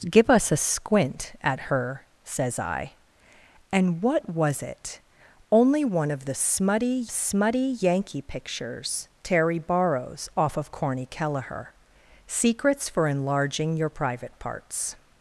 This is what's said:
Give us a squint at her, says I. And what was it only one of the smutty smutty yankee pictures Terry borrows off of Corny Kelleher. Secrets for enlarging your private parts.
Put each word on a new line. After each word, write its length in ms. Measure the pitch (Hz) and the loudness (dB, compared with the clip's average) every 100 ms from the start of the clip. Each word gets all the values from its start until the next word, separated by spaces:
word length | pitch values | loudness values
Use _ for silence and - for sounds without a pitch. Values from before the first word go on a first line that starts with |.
| 175 | 6
Give 220 | 214 226 | 6 8
us 200 | 233 - | 4 4
a 60 | 147 | 0
squint 760 | - - - 214 139 - - - | 0 -4 2 2 2 -2 -12 -4
at 180 | 151 135 | -4 -4
her, 440 | - 135 123 135 _ _ | -2 -2 -2 -8 _ _
says 320 | - - 127 117 | -10 -4 -4 -4
I. 360 | 87 69 69 - _ _ - - - - _ | -4 -6 -8 -14 _ _ -20 -20 -20 -20 _
And 300 | 196 185 165 | 2 2 2
what 260 | 226 311 - | 0 0 -2
was 360 | 165 151 139 | 0 0 0
it 360 | 127 - - - _ _ - - _ | -8 -12 -14 -16 _ _ -20 -20 _
only 340 | 220 254 302 | 6 6 4
one 240 | 277 175 147 | 2 2 0
of 160 | 143 | -2
the 80 | 139 | -4
smutty 720 | - - - 196 214 247 254 226 | -2 -2 2 2 2 0 -2 -4
smutty 680 | - - 196 214 254 262 247 | -6 -2 2 2 2 -2 0
yankee 440 | 180 180 196 143 | 2 2 0 -8
pictures 880 | - 131 - - 120 120 123 - - _ | -8 -10 -8 -8 -8 -8 -8 -8 -10 _
Terry 360 | - 175 165 170 | 0 4 4 0
borrows 720 | 156 180 185 135 123 - - - | 0 2 2 0 -2 -12 -6 0
off 200 | 151 - | 0 0
of 160 | 147 | -6
Corny 340 | - 147 127 127 | -4 -2 -2 -6
Kelleher. 680 | - 156 143 120 - 117 _ _ _ - - - | -4 -2 -2 -6 -12 -12 _ _ _ -20 -20 -8
Secrets 600 | - 233 233 277 277 - | 2 2 4 2 2 -2
for 180 | - 156 | 0 2
enlarging 720 | 139 135 139 139 139 156 160 | 2 0 0 0 0 -2 0
your 140 | 156 | -2
private 480 | - 139 123 120 - | -2 -4 -4 -10 -10
parts. 580 | 120 117 - - - - _ _ | -10 -10 -10 -8 -8 -10 _ _